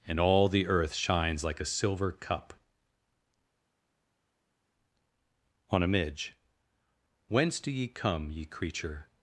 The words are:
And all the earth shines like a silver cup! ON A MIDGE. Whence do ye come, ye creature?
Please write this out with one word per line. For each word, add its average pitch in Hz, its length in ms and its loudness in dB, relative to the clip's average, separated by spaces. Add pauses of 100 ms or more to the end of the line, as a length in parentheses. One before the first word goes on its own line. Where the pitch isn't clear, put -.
And 82 120 0
all 95 300 6
the 92 180 2
earth 85 260 0
shines 82 500 0
like 78 180 -4
a 78 60 -4
silver 98 440 -2
cup! - 440 -6 (3250)
ON 92 140 2
A 90 60 2
MIDGE. 80 460 -2 (920)
Whence 143 340 2
do 151 100 -6
ye 131 160 -2
come, 80 440 -2
ye 78 160 -8
creature? 78 640 -8 (120)